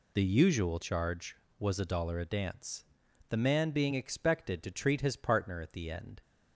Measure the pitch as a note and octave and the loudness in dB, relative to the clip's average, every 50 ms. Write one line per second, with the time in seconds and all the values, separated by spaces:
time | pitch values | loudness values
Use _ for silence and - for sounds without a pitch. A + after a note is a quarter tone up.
0 | _ _ _ G2+ G2 F#2+ F#2+ A#2+ E3+ G3 D#3+ A#2 F#2+ E2+ E2 E2+ - - G2 E2+ | _ _ _ 0 2 4 6 6 6 6 6 4 2 0 0 -2 -4 -2 -2 0
1 | E2+ E2+ F2 E2+ - - - _ _ _ _ _ G#2 G2+ F#2+ G2 G2 E2+ F#2+ E2+ | 0 0 -2 -4 -8 -14 -16 _ _ _ _ _ -2 0 0 0 -2 -2 -2 -2
2 | E2+ E2+ E2+ E2+ E2+ - - G2+ G2 F2+ - - - - - - _ _ _ _ | -2 -2 -2 -4 -4 -4 -4 -4 -4 -4 -6 -10 -12 -12 -12 -12 _ _ _ _
3 | _ _ _ _ - _ A#2 A2 A#2 C3+ C#3+ D#3 D#3+ D#3+ C#3+ D3 C#3+ C#3+ C#3 C3 | _ _ _ _ -8 _ -2 0 2 2 2 2 0 0 0 0 0 2 0 -2
4 | - - - - - E3 E3 - - - F#2 E2 - G2 - - - C#3 C#3+ C#3 | -4 -6 -12 -2 2 0 0 2 -2 -6 -6 -6 -6 -10 -10 0 0 0 2 2
5 | C#3 C#3+ B2 - - - A#2 G#2 F2+ F#2+ F2+ E2+ D#2+ - - - E2+ D#2+ D#2+ F2 | 0 -2 -2 -2 0 2 2 2 2 -2 -8 -8 -8 -10 -10 -8 -6 -6 -6 -8
6 | - - G2 F#2+ _ _ _ _ _ _ _ | -10 -12 -16 -18 _ _ _ _ _ _ _